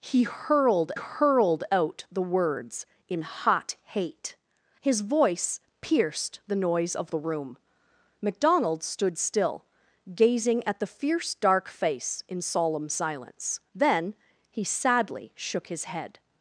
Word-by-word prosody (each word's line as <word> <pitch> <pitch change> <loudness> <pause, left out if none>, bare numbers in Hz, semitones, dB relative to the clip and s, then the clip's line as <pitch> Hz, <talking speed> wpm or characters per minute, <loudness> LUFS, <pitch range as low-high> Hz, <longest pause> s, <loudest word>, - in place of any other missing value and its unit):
He 255 -2 +3
hurled 235 - +3
hurled 240 - +3
out 180 -5 +1
the 190 - -2
words 175 -9 -1 0.2
in 175 -3 -3
hot 160 - 0
hate. - - -6 0.4
His 260 -6 +2
voice 210 - +2 0.2
pierced 160 - 0
the 200 - -1
noise 170 -2 0
of 165 - -5
the 160 - -1
room. 150 -5 -5 0.6
Macdonald 205 - +3
stood 185 -1 -1
still, 210 - 0 0.5
gazing 235 +3 +4
at 205 -1 -2
the 210 - -1
fierce, 315 - -2
dark 190 -2 +3
face - - -2
in 185 -1 -6
solemn 155 -3 -1
silence. 150 -5 -3
Then 195 - +2 0.4
he 215 - -5
sadly 245 +3 +1
shook - - -5
his - - -5
head. - - -9
190 Hz, 130 wpm, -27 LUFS, 165-240 Hz, 0.6 s, gazing